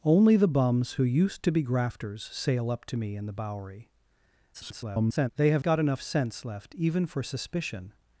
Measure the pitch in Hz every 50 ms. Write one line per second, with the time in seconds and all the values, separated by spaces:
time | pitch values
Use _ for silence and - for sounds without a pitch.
0 | - 156 160 190 220 220 220 202 202 175 135 139 127 123 123 123 123 - - -
1 | 131 123 120 151 190 196 - - - 175 156 165 147 120 127 127 123 120 - -
2 | - 104 101 110 - - - - - 143 127 123 117 117 120 117 - - - 117
3 | 110 104 101 104 104 104 101 107 110 104 104 101 98 95 95 110 117 _ _ _
4 | _ _ _ _ _ _ _ _ _ _ _ - - - - - - 107 98 107
5 | 110 113 - - 139 120 _ - 151 151 156 147 - 165 160 156 156 143 135 -
6 | - - - 151 127 113 - - - 120 104 101 - - - 190 165 165 160 185
7 | 180 156 - 139 123 - - 127 - - - 175 160 - - 95 92 104 _ _
8 | _ _ _ _